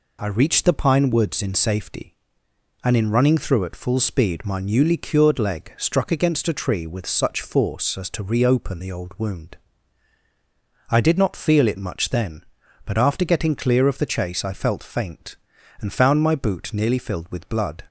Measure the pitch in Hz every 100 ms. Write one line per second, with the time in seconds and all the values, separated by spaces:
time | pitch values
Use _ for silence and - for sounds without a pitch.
0 | _ - 104 101 156 - - 147 139 135
1 | 139 117 101 - 98 95 - 107 - -
2 | - _ _ _ _ _ _ _ 123 120
3 | 110 110 143 156 - 123 90 - 123 127
4 | - - 104 82 107 95 98 110 160 170
5 | - 147 151 147 101 82 - - - 135
6 | - 160 175 160 - 151 - 98 82 90
7 | - - - - - 143 98 67 - -
8 | 90 - 95 117 123 131 - 87 92 90
9 | 90 - 110 90 78 - _ _ _ _
10 | _ _ _ _ _ _ _ _ - 117
11 | 139 170 190 - - 156 117 92 95 -
12 | - 120 98 78 - _ _ _ - 104
13 | 127 - 175 170 160 143 127 123 135 131
14 | 147 - 90 90 - - 127 104 - -
15 | 95 80 - - _ _ _ - 104 -
16 | 131 151 156 156 110 92 - 104 110 127
17 | - 90 82 90 - 113 92 80 -